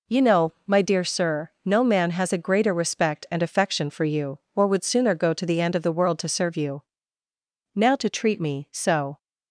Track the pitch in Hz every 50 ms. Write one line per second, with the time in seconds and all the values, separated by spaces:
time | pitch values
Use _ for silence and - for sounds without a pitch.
0 | _ _ 220 262 262 240 202 175 165 165 _ _ _ - 196 202 190 208 196 185
1 | 175 - - - 180 165 156 147 160 - _ _ _ 185 196 226 254 247 214 185
2 | 175 170 170 180 185 175 202 175 - - 190 202 214 214 175 170 170 - - _
3 | 175 156 151 _ - - 170 170 170 165 - 202 196 - - - 156 143 - -
4 | 160 156 151 151 143 139 135 - _ _ _ 196 202 196 196 190 - - - 247
5 | 254 226 180 160 - 165 160 - 180 170 170 165 170 170 170 175 160 175 160 165
6 | 180 180 165 - - 151 - - 180 170 170 156 147 143 139 143 _ _ _ _
7 | _ _ _ _ _ _ _ _ _ _ _ _ _ _ _ 196 208 247 269 269
8 | - 208 - - - 220 214 - 170 147 143 139 143 _ - - - 196 170 151
9 | 143 139 143 _ _ _ _ _ _ _